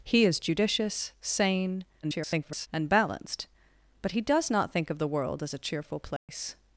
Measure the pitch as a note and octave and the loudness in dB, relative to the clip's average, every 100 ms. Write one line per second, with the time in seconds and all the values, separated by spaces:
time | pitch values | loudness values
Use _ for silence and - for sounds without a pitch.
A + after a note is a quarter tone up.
0 | - A#3 G#3 D#3 - E3 G#3 - G#3+ - | 4 6 6 4 0 2 2 2 -2 -4
1 | - _ - - G3 F#3+ F#3 F#3 - _ | -10 _ -6 2 2 2 0 -4 -8 _
2 | D3+ E3 D#3 E3 - - - D#3+ D#3 G3+ | -4 -4 -2 -2 -2 -10 -6 -4 2 4
3 | F#3+ - - - - _ _ _ _ _ | 2 -2 -8 -12 -12 _ _ _ _ _
4 | G3 A3+ A3 D4+ D#4+ G#3+ - F3+ D#3 D3+ | -4 -2 2 2 4 0 2 -2 -2 -2
5 | D3+ D3 C3+ C#3+ D3 C#3 - D3+ - D3+ | 0 0 0 -2 -6 -6 -6 -6 -6 -10
6 | - C#3 - - - - _ | -8 -10 -10 -12 -12 -14 _